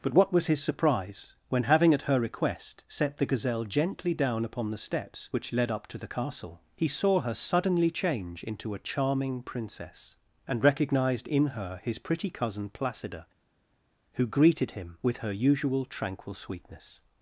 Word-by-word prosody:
But - - -2
what 195 +1 +7
was 175 -1 +4
his 155 -2 +2
surprise, 135 - 0
when 125 -1 +2
having 160 +5 +7
at 145 - 0
her 135 -2 +3
request 115 -2 -3
set 145 -1 -1
the 140 - +2
gazelle 120 -3 -1
gently 165 - 0
down 125 -8 0
upon 115 -1 -4
the 110 - -5
steps - - -5
which - - -3
led 120 0 +2
up 110 -2 -4
to - - -9
the - - -10
castle, 85 +1 -6
he 160 - +1
saw 190 +6 +3
her 120 -3 -3
suddenly 175 - +3
change 115 - -3
into 110 -1 -6
a 100 - -7
charming 135 -2 -1
Princess, 115 -4 -9 0.3
and 120 - -2
recognized 135 -4 +3
in 145 0 +3
her 95 -8 -7
his 115 -1 -3
pretty 165 +7 -2
cousin 105 - -4
Placida, 105 - -6 0.9
who 125 0 +1
greeted 150 +2 +5
him 85 -5 -11
with 125 0 +1
her 105 -3 -4
usual 135 +3 +2
tranquil 100 -4 -6
sweetness. 95 -2 -11
130 Hz, 170 wpm, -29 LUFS, 110-150 Hz, 0.9 s, what